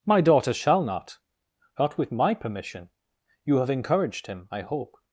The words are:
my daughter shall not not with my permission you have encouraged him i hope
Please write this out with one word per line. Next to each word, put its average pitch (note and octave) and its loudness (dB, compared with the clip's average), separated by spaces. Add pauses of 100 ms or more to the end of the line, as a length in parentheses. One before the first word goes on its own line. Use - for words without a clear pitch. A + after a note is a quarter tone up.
my G#3 4
daughter D3 4
shall E3+ 2
not F#2+ -8 (600)
not D3 -2
with - -2
my C#3 0
permission G2 -8 (560)
you C#3+ 4
have B2+ 0
encouraged C#3 -2
him F#2 -12
i G#2 -6
hope C#3 -10 (140)